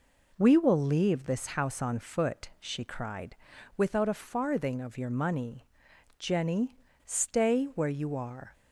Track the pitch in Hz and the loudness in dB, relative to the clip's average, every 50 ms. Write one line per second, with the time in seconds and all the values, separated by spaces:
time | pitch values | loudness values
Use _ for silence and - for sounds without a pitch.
0 | _ _ _ _ _ _ - - 190 240 285 330 339 269 185 151 143 139 147 156 | _ _ _ _ _ _ 0 6 8 8 8 8 8 6 4 4 4 2 2 4
1 | 185 208 170 135 135 - 131 120 - - - 151 143 135 - - 139 123 120 113 | 4 2 2 0 0 -4 -4 -4 -4 -6 -4 -2 -2 -2 -2 -4 -2 -2 -2 -4
2 | - - - - 165 143 - _ - - - _ - - - - - - - - | -6 -6 -2 -2 0 0 -2 _ -14 -20 -18 _ -12 -10 -8 -8 -8 -10 -8 -8
3 | 123 110 104 95 90 - - _ - - - - - - - - 196 185 - 214 | -8 -8 -6 -8 -10 -12 -14 _ -20 -20 -20 -20 -20 -14 -2 0 0 0 2 0
4 | 214 208 202 - - - - 240 254 294 294 - - 135 127 127 127 123 - 131 | 0 0 -2 -6 -8 -6 -4 -2 0 0 0 0 0 -2 -4 -4 -6 -8 -6 -6
5 | 127 123 120 127 147 175 175 139 123 117 120 131 - _ _ _ _ _ - - | -4 -2 -2 0 0 0 0 -2 -4 -6 -10 -14 -20 _ _ _ _ _ -20 -20
6 | _ _ - _ - - 180 170 165 165 170 196 240 254 - - _ _ _ _ | _ _ -18 _ -2 0 0 0 2 0 0 0 -2 -2 -4 -16 _ _ _ _
7 | _ - - - - - - 233 220 226 233 254 269 277 262 - 156 147 143 143 | _ -6 -4 -4 -4 0 2 2 4 4 4 2 0 -2 -2 -2 -2 -2 -2 -4
8 | 151 147 143 131 123 120 123 131 139 - - _ _ _ | -4 -4 -4 -4 -6 -8 -10 -14 -16 -18 -20 _ _ _